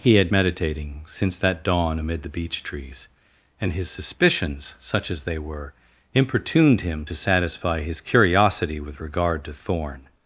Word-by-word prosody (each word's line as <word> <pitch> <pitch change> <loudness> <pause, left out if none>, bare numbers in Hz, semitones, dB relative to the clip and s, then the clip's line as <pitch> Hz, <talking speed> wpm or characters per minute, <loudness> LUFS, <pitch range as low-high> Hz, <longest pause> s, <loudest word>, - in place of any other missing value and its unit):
He 120 -4 +7
had 95 -4 +5
meditating 80 -6 0
since 95 -1 -2
that 95 -4 0
dawn 85 -4 +1
amid 80 0 -4
the - - -10
beech 85 +2 -4
trees, 70 -3 -10 0.5
and 90 - -1
his 90 +1 -5
suspicions, 70 0 +1
such - - -3
as 80 -6 -4
they 80 -3 -4
were, 75 -1 -10 0.4
importuned 135 +1 +4
him 80 -4 -5
to 85 +3 -8
satisfy 90 -1 0
his 80 +2 -6
curiosity 95 -7 +4
with 75 -1 -12
regard 80 -1 -2
to 75 - -10
Thorn. 75 -5 -6
85 Hz, 160 wpm, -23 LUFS, 75-95 Hz, 0.5 s, He